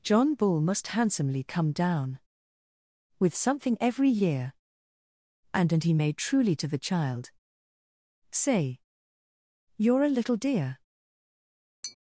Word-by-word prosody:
John 240 +8 +4
Bull 200 - +1
must 185 +3 -1
handsomely 150 - 0
come 160 +2 -1
down 145 -5 -2 1.0
With 180 -5 +2
something 255 -2 0
every 250 +3 +2
year, 155 - 0 1.0
And 170 -3 +2
And 160 -1 +2
he 170 - +3
may 150 -1 +2
truly 245 - +1
to 150 +2 -4
the 145 0 -3
child, 135 -7 -3 1.0
Say, 155 - 0 1.0
"You're 245 +6 +3
a 290 -2 +2
little 235 0 0
dear!" 195 - -2
180 Hz, 115 wpm, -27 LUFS, 150-240 Hz, 1.0 s, John